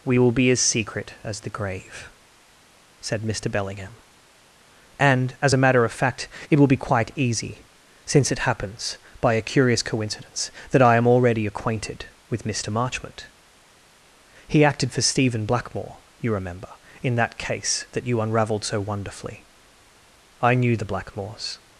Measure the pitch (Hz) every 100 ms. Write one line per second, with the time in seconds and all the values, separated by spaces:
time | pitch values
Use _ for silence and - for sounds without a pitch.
0 | 135 123 123 120 127 123 - 120 104 104
1 | - - 123 107 113 - 101 92 - -
2 | - _ _ _ _ _ _ _ _ _
3 | - 113 110 107 120 104 98 101 92 -
4 | _ _ _ _ _ _ _ _ - -
5 | 139 127 127 - 139 131 131 127 113 -
6 | 135 - - - - 151 139 131 - 127
7 | 110 - 123 113 107 104 - _ _ _
8 | - 147 127 143 - 117 95 110 - -
9 | - - 131 113 - 143 127 113 - 113
10 | 107 - - - - - - 139 120 117
11 | 120 123 123 113 104 - 120 110 - -
12 | - _ _ 117 110 104 - 107 127 -
13 | - - - _ _ _ _ _ _ _
14 | _ _ _ - - 151 143 - 127 -
15 | - - 131 117 107 120 - 104 - -
16 | _ _ 120 104 90 90 - - - -
17 | 135 117 117 - - 107 - - - -
18 | 123 117 110 113 107 107 - 107 101 101
19 | 98 - - 113 - _ _ _ _ _
20 | _ _ _ _ 120 127 120 113 101 95
21 | - 107 101 107 - - _